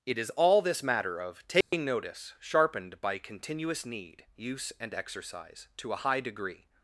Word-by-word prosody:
It 125 -2 -2
is 115 0 -2
all 180 +7 +7
this 180 -1 +1
matter 125 -3 0
of 90 -1 -10
"taking 175 -3 +4
notice" 130 - -4
sharpened 130 -13 +2
by 100 -2 -1
continuous 155 - -5
need, 100 -9 -11
use 125 +4 -6
and - - -7
exercise, - - -9
to - - -7
a - - -1
high 135 -1 +1
degree. 125 -4 -7
130 Hz, 165 wpm, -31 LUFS, 105-160 Hz, -, all